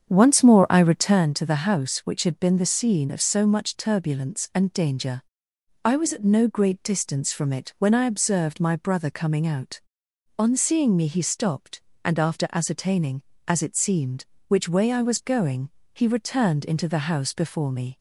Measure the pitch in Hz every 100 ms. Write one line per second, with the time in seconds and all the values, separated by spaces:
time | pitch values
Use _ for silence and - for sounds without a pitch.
0 | _ 180 254 - 247 214 - 180 170 165
1 | - 202 156 143 151 147 180 180 131 -
2 | - - 185 151 180 185 180 - 240 180
3 | 139 151 - 202 208 208 - - - 208
4 | 156 135 131 - - 180 190 - 156 131
5 | 131 127 _ _ _ _ _ _ 226 277
6 | 320 302 202 214 233 214 196 185 - 190
7 | - 139 - - 143 131 - _ 202 240
8 | 254 208 - 190 160 - 165 165 - 185
9 | 156 - 160 151 165 139 123 - _ _
10 | _ _ _ - 226 254 - 320 269 180
11 | 156 180 160 - 208 143 _ - _ -
12 | 175 165 160 - 170 175 160 156 185 190
13 | 147 135 - - - 170 151 - - 180
14 | 131 127 - - _ 196 180 180 226 247
15 | 240 233 - 262 156 127 135 - - -
16 | 233 233 - 269 208 147 - 160 165 160
17 | 147 156 135 - 165 - 139 127 127 131